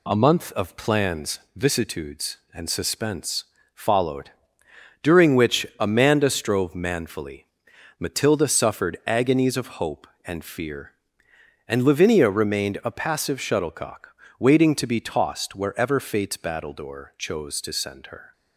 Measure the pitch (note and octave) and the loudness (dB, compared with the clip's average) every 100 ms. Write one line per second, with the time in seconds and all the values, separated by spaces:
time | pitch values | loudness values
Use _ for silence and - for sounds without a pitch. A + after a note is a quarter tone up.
0 | - G#2 C3 E3+ - - F#2+ - - G#2+ | 0 4 6 4 0 -6 -6 -6 0 2
1 | G2 D#2+ C#2+ - _ F#2+ C3+ - G#2+ - | 2 -2 -8 -10 _ -2 0 0 -2 -6
2 | D2 D2 - - _ E2+ E2 - F2+ - | -10 -10 -10 -12 _ -12 -8 -6 -6 -6
3 | A2 G2+ - - - _ _ _ - G2 | -6 -6 -8 -8 -10 _ _ _ 0 2
4 | E2+ C#2+ - _ _ _ _ - - _ | 0 -6 -14 _ _ _ _ -20 -20 _
5 | C#3 F3+ E3 B2+ A#2 - - - G#2 A2 | 4 6 6 6 4 2 -6 -4 0 4
6 | C#3 D3 C#3 - - G2+ F2+ F2+ F2 E2+ | 4 4 2 0 -2 0 -2 -4 -4 -4
7 | E2 - C#2 C#2 _ _ _ _ - _ | -8 -10 -12 -14 _ _ _ _ -20 _
8 | F2 - C#3+ D3+ C#3+ - A2+ - F2+ E2+ | -8 0 2 4 2 2 0 0 -6 -4
9 | - A2+ B2 C3 C3 B2+ A#2 - E2 C#2+ | -2 -2 0 2 0 -2 -8 -6 -6 -6
10 | - _ - E2 - - D#2 C#2+ C#2 _ | -18 _ -10 -10 -10 -12 -10 -12 -16 _
11 | _ _ _ _ _ _ - A#2 B2+ C#3+ | _ _ _ _ _ _ -4 0 2 4
12 | G3+ A3 A2+ G2 G#2 G2+ G2+ G2 A#2+ - | 6 6 4 4 0 0 0 -2 -8 -6
13 | D#3+ D3+ - C3 - A2 E2+ - - - | -6 -4 -4 -6 -2 -2 -2 -8 -14 -14
14 | - _ - _ A#2+ D#3 D#3+ C#3+ A#2+ A#2 | -20 _ -20 _ 4 6 4 2 -2 -4
15 | - B2+ D#2+ - - G2 G2 - B2 C#3 | -2 -2 -2 -4 -10 -6 -6 -2 0 -2
16 | - G#2+ G2 - E2+ D#2+ D2+ C#2+ C#2 C#2 | -2 -4 -4 -6 -6 -6 -8 -12 -12 -14
17 | C#2 _ - D#2+ D2 - - D#2 - C#2 | -18 _ -10 -8 -8 -10 -8 -8 -8 -12
18 | - - - _ _ | -18 -20 -20 _ _